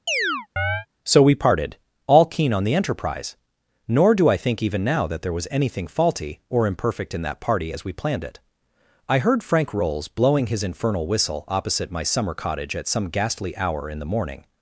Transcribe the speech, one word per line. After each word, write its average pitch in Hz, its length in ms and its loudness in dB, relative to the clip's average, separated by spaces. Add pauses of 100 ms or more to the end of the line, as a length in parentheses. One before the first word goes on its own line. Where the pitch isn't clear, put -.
(1040)
So - 160 6
we 139 140 8
parted, 85 400 0 (320)
all 156 180 8
keen 156 280 0
on 95 100 0
the 110 120 0
enterprise. 82 600 -4 (540)
Nor 170 260 6
do 180 140 6
I 101 80 4
think 117 260 -2
even 98 220 0
now 135 220 0
that 82 140 -4
there 90 120 -4
was 85 180 -4
anything 131 380 -2
faulty 156 500 -2 (100)
or 120 160 2
imperfect 101 480 -2
in 82 100 -4
that 76 180 -6
party 82 320 -2
as - 100 -10
we 95 80 -6
planned 117 320 -4
it. - 160 -12 (680)
I 135 100 2
heard 226 240 0
Frank 160 300 0
Rolls 78 340 -2
blowing 131 400 2
his 107 160 -2
infernal 92 440 -2
whistle 82 420 -2
opposite 95 420 -4
my 82 120 -4
summer 92 300 -2
cottage 76 420 -6
at 82 120 -8
some 101 220 -4
ghastly 98 480 -4
hour 78 320 -4
in 76 100 -8
the 76 60 -8
morning. 78 400 -4 (180)